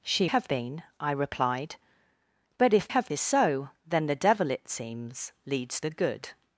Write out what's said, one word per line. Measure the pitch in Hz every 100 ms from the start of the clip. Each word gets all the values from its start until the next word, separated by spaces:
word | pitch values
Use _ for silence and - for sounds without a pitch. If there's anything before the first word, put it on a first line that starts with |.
She | - -
have | 175 262 -
been,' | 135 120 156 - _
I | 147
replied," | 143 139 - 127 123 151 - _ _ _ _ _ _ _ _
but | 247
if | 208 -
have | 262 -
is | 147
so, | - 277 196 135 139 _
then | 160 165 151
the |
devil, | 143 190 220 156
it | 131 -
seems, | - 113 117 117 127 - _
leads | - 139 123 -
the | 156
good." | 156 170 110 - - _